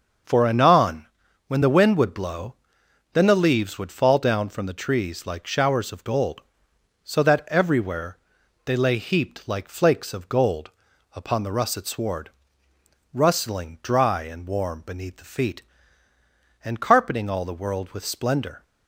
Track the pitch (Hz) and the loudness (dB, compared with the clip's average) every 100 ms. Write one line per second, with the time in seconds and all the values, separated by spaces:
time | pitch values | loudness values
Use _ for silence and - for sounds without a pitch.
0 | _ _ - 123 120 113 143 175 104 80 | _ _ 0 2 4 4 6 6 4 -4
1 | _ _ _ _ _ 139 139 151 214 190 | _ _ _ _ _ 2 4 6 4 4
2 | 107 87 90 82 120 - _ _ _ _ | 0 -2 -8 -8 -12 -14 _ _ _ _
3 | _ 160 196 196 170 120 98 - 95 - | _ 2 4 4 4 2 0 -6 -10 2
4 | 127 135 127 107 104 - 95 92 - 131 | 4 4 2 0 -2 -6 -8 -6 -2 -2
5 | 92 82 - 85 - - 139 135 - 90 | -2 -8 -10 -10 -6 0 0 0 -4 -10
6 | - 131 101 - _ _ _ _ _ _ | -4 -2 -2 -6 _ _ _ _ _ _
7 | - - 147 147 - 160 180 139 92 85 | -4 2 4 2 2 0 2 0 0 -6
8 | 87 - _ _ _ _ - 127 131 120 | -10 -14 _ _ _ _ -4 0 2 0
9 | - 185 123 - - 101 - - 170 143 | 0 -2 -2 -8 -8 -8 -8 2 2 2
10 | - 101 90 123 123 78 76 _ _ _ | -6 -12 -4 0 0 -2 -10 _ _ _
11 | _ - - 117 98 104 120 - - - | _ -18 -4 -4 -2 -4 -4 -6 -10 -6
12 | 110 85 73 _ _ _ _ _ _ _ | -6 -6 -10 _ _ _ _ _ _ _
13 | _ 123 160 - 120 98 82 82 - 123 | _ 0 2 2 -6 -8 -8 -12 -2 2
14 | 123 90 80 82 87 101 92 80 78 90 | 2 0 -6 -12 -6 -4 -4 -6 -12 -10
15 | 92 - - - 120 - _ _ _ _ | -12 -14 -12 -4 -4 -4 _ _ _ _
16 | _ _ _ _ _ _ 113 117 - 247 | _ _ _ _ _ _ -10 -8 4 4
17 | - 123 104 95 90 87 98 95 95 101 | 4 -6 -4 -4 -4 -6 -6 -6 -6 -10
18 | - - 120 143 - - _ _ | -10 -4 -2 -2 -4 -14 _ _